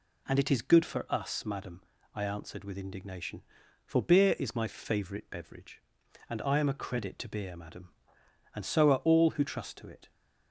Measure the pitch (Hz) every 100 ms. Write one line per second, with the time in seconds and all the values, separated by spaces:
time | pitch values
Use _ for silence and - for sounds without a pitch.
0 | _ _ - 135 139 127 - 165 165 123
1 | - 123 - - 107 101 92 87 _ _
2 | _ 107 101 104 - 101 101 95 95 98
3 | 98 92 - 85 _ _ _ _ _ 131
4 | - 180 196 - 131 117 110 - - 107
5 | 92 98 _ 90 - - - - _ _
6 | _ - - 113 143 143 143 139 - 120
7 | 101 - 107 107 95 87 82 90 90 _
8 | _ _ _ _ _ - - - 151 135
9 | 160 165 165 - 139 - - - 90 -
10 | - _ _ _ _